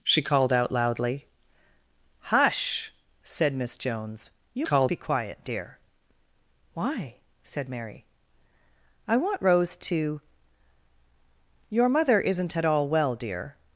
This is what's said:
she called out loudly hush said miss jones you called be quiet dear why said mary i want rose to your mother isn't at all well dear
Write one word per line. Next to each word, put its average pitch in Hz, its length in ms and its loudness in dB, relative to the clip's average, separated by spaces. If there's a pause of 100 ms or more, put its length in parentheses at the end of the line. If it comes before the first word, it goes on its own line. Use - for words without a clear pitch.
she - 180 0
called 135 300 2
out 123 220 2
loudly 123 560 -2 (920)
hush - 720 0 (300)
said 147 300 0
miss 131 240 -4
jones 110 540 -6 (220)
you 294 140 -4
called 135 300 2
be - 80 0
quiet 117 480 -6
dear 113 360 -8 (960)
why 185 440 -6 (260)
said 131 260 -8
mary 120 360 -10 (1000)
i 220 100 2
want 370 240 0
rose 180 360 4
to 151 440 -2 (1500)
your 240 200 2
mother 269 320 4
isn't 180 340 0
at 165 100 0
all 151 220 2
well 147 280 2
dear 117 420 -8 (180)